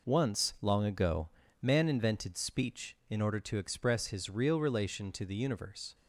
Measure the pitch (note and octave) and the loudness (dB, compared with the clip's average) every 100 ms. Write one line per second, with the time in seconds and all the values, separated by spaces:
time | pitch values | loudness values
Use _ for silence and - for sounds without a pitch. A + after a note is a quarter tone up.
0 | - D3+ C3+ G2+ - - G#2 G#2 G#2 G2 | 4 4 4 2 -2 -2 2 2 2 2
1 | F2+ D#2+ D#2 - _ _ A#2+ D3 D#3+ C3 | 2 2 -4 -12 _ _ 2 4 4 2
2 | A2 G#2+ G2 - - - B2 - - - | 2 0 -4 -6 -4 -2 -4 -6 -16 -16
3 | _ G#2+ G#2+ G#2 - G#2+ F#2 - B2 A2+ | _ 0 0 0 -2 -4 -4 -2 0 0
4 | - G2 - G2 C3+ D#3+ D3+ A2+ G2+ - | 0 -6 -6 0 2 2 2 0 0 -4
5 | G2+ - F#2+ G2+ C3+ G#2 F#2+ - - - | -8 -6 -6 -2 -2 -4 -8 -12 -14 -14